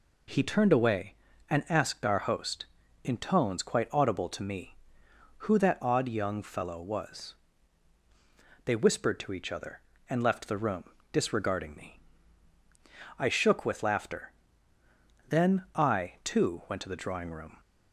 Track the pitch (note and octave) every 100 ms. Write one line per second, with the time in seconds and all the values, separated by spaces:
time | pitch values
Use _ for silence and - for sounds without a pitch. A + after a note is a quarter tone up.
0 | _ _ - - C3 - G#3 C#3 A#2 G2
1 | F#2+ _ _ _ - D3 - D#3+ C3+ -
2 | G#2+ G2 - G#2+ - - - _ _ _
3 | - A#2+ - F#3 A2+ F2+ - A#2+ A2+ D3
4 | C3 F#2+ F2 - G2+ G2 - - - -
5 | - - - - - G#3+ F#3+ - B2+ B2
6 | C3 A2 G2+ G#2 - - F2+ E2+ F2 G#2
7 | - - - - _ _ _ _ _ _
8 | _ _ _ _ _ - - A2+ F#3+ -
9 | B2+ G2+ - F#2 - E2 D2+ - _ _
10 | - B2 A#2+ - - G2+ A2 F2+ - _
11 | _ D3+ - A2+ G2 F#2 D#2+ D2 - -
12 | - _ _ _ _ _ _ _ - -
13 | - - B2+ - A3 G3 A#2 - G#2+ G2+
14 | - E2+ - _ _ _ _ _ _ _
15 | _ _ _ D3+ F3+ F#3+ - - C#3+ G2+
16 | F2 - - A3+ A#2+ E2+ - F#2+ F#2+ F2
17 | - F2+ E2+ D#2+ D#2+ - _ _ _